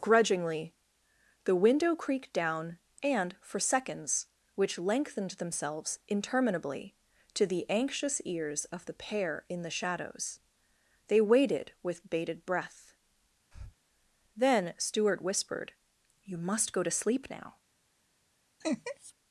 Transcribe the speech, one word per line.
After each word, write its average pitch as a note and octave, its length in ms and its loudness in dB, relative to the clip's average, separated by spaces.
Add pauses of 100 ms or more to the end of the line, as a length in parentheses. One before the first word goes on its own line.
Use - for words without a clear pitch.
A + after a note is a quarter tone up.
Grudgingly F3+ 720 4 (680)
the F#3+ 120 4
window C#4+ 400 6
creaked C4+ 380 -4
down E3 460 -2 (240)
and G#3 380 0
for - 180 -6
seconds D#3+ 680 -2 (260)
which G3 240 0
lengthened G3+ 540 -2
themselves D#3 680 -6 (100)
interminably G3+ 840 -2 (400)
to G3+ 140 4
the F3 200 -2
anxious C4+ 560 -2
ears D#3 420 -4
of - 200 -10
the - 80 -8
pair F#3 560 -4
in F3+ 140 -6
the E3 80 -6
shadows, - 680 -6 (680)
they G#3+ 140 6
waited A3 500 4 (100)
with F3 280 -6
bated E3 360 -4
breath. - 480 -6 (1400)
Then A#3 420 4
Stuart G#3+ 440 0
whispered, - 520 -4 (500)
"You F3+ 140 -8
must F#3+ 360 -2
go F3+ 100 0
to E3+ 80 0
sleep C4 380 -2
now." - 260 -14 (1800)